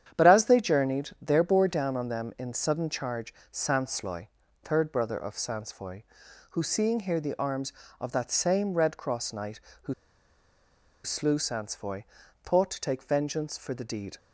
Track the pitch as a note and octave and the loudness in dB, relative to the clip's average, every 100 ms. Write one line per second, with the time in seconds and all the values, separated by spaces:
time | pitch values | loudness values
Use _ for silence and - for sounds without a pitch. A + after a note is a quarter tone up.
0 | - - E3 G#3 A3 B3 G#3+ D3 C3+ C3+ | -8 8 10 10 8 4 6 2 2 -2
1 | C#3+ - C3+ D3 F3 F#3+ F#3+ D#3+ C#3 B2+ | -6 -12 0 2 4 4 4 0 -2 -2
2 | B2 A2+ A2+ - B2 A#2+ - D3+ E3 - | -4 -4 -6 -8 -8 -4 -2 -2 -2 -4
3 | C3 A#2+ A2+ - - - - C3+ C3 - | -6 -6 -8 -18 -14 -8 -2 -2 -2 -6
4 | G2 E2+ G2+ _ _ _ - D#3 D#3 B2+ | -6 -8 -10 _ _ _ -2 0 2 0
5 | A2+ A2 G#2 - - A2 A2 - F#2+ F#2+ | -2 -2 -6 -8 -6 -6 -8 -12 -10 -10
6 | - - - - _ - D#3+ - A3 A#3 | -16 -20 -20 -20 _ -6 -2 0 0 0
7 | F#3+ E3 D3 - C#3 C3+ C3+ - - - | -2 -2 -2 -4 -2 -2 -6 -10 -20 -10
8 | B2 C3 A#2+ - F3 F#3+ G3+ E3+ D#3+ - | -4 -4 -2 -2 2 2 2 2 0 0
9 | - A#2 - G#2+ G#2 G#2+ - - - C3 | -4 -4 -4 -6 -8 -10 -18 -14 -8 -8
10 | _ _ _ _ _ _ _ _ _ _ | _ _ _ _ _ _ _ _ _ _
11 | - - D3+ D3 - A2+ G#2 - G2+ G2 | -10 -2 0 0 -2 -6 -8 -8 -6 -8
12 | - - - _ - F3 F#3+ - - C3 | -10 -20 -20 _ 2 2 2 -4 -4 -4
13 | - C#3+ D3 D#3 D3+ - - B2+ A2+ G#2+ | 0 0 0 -4 -6 -10 -8 -8 -6 -6
14 | G2 - _ | -8 -12 _